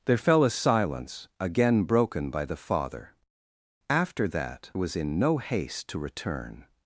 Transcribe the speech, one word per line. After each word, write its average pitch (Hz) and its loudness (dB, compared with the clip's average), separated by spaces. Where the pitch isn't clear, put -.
There 120 4
fell 160 4
a 127 4
silence, 90 0
again 113 4
broken 104 2
by 73 -4
the 76 -4
father. 67 -6
"After 147 0
that 65 -6
was 90 -2
in 76 -2
no 147 2
haste - -6
to - -8
return. 64 -8